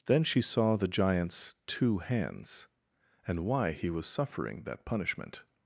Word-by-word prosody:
Then 155 - +6
she 135 -5 +4
saw 110 -1 +4
the 100 -3 +1
giant's 90 -2 +1
two 115 -6 +2
hands, 115 +1 -4 0.6
and 85 -2 -2
why 130 -7 +2
he 80 +3 -4
was 80 -1 -3
suffering 145 -1 -2
that - - -9
punishment. - - -3
100 Hz, 150 wpm, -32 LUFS, 85-120 Hz, 0.6 s, Then